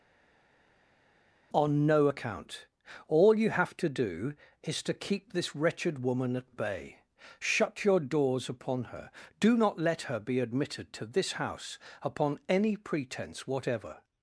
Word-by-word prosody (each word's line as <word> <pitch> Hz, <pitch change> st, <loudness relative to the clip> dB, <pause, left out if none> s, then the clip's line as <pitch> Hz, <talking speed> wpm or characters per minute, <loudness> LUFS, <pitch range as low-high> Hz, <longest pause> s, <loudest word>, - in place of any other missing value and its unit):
"On 150 Hz, -1 st, +4 dB
no 150 Hz, -2 st, +6 dB
account. 140 Hz, -1 st, -3 dB, 0.4 s
All 195 Hz, +8 st, +8 dB
you 215 Hz, -1 st, +3 dB
have 180 Hz, -2 st, +1 dB
to 175 Hz, -, +1 dB
do 140 Hz, +1 st, -3 dB, 0.3 s
is 155 Hz, -, -3 dB
to 165 Hz, -, -1 dB
keep 200 Hz, +3 st, -5 dB
this 175 Hz, -3 st, -2 dB
wretched 165 Hz, -2 st, -1 dB
woman 125 Hz, 0 st, 0 dB
at 125 Hz, -1 st, -10 dB
bay. -, -, -6 dB, 0.4 s
Shut -, -, +2 dB
your 190 Hz, -2 st, +6 dB
doors 130 Hz, -2 st, 0 dB
upon 125 Hz, -1 st, -4 dB
her. -, -, -14 dB, 0.3 s
Do 230 Hz, +4 st, +7 dB
not 205 Hz, -5 st, +3 dB
let 165 Hz, 0 st, +1 dB
her -, -, -4 dB
be 125 Hz, +5 st, -1 dB
admitted 130 Hz, +4 st, -4 dB
to -, -, -9 dB
this 160 Hz, -, 0 dB
house -, -, -6 dB, 0.2 s
upon 145 Hz, -2 st, -1 dB
any 200 Hz, +2 st, +3 dB
pretence 155 Hz, -10 st, -6 dB
whatever. 130 Hz, -4 st, -4 dB
150 Hz, 145 wpm, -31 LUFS, 130-180 Hz, 0.4 s, All